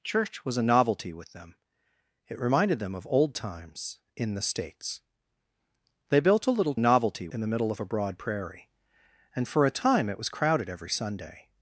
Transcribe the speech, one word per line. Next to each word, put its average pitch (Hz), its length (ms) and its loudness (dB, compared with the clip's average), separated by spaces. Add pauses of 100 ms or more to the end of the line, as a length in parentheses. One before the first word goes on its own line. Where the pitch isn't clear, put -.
Church - 400 -2
was 123 140 -2
a 120 60 2
novelty 117 500 4
with 85 200 -14
them. 85 220 -18 (720)
It - 120 -10
reminded 139 400 2
them 95 160 -6
of 92 120 -10
old 139 280 2
times 82 640 -10 (160)
"in 110 180 -2
the 101 80 -4
States." - 600 -8 (1080)
They 147 100 6
built 190 280 4
a 254 40 4
little 175 280 0
novelty 117 520 4
in 117 100 -6
the 107 60 -2
middle 110 240 0
of 104 80 -4
a 104 60 -6
broad 98 340 -2
prairie, 98 520 -8 (680)
and 123 100 -2
for 147 200 4
a 135 40 4
time 208 380 2
it 98 100 -4
was - 100 -6
crowded 151 400 0
every 87 220 -10
Sunday. 101 600 -8 (100)